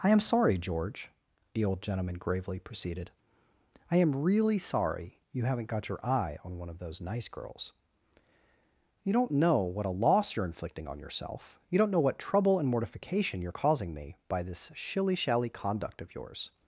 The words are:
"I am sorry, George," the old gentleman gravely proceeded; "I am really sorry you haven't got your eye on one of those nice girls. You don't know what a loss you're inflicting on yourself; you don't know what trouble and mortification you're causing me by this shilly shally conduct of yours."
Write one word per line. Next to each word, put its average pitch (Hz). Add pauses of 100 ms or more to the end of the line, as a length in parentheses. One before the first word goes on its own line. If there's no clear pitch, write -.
"I 190
am 214
sorry, 202
George," 85 (420)
the 110
old 95
gentleman 92
gravely 92
proceeded; - (800)
"I 170
am 147
really 214
sorry 85 (100)
you 120
haven't 120
got 110
your 98
eye 107
on 92
one 87
of 85
those 82
nice 101
girls. - (1300)
You 196
don't 247
know 147
what 95
a 92
loss 160
you're 101
inflicting 80
on 71
yourself; - (100)
you 180
don't 208
know 185
what 135
trouble 196
and 151
mortification 120
you're 87
causing 117
me 73 (140)
by 92
this 87
shilly 190
shally 123
conduct -
of -
yours." - (180)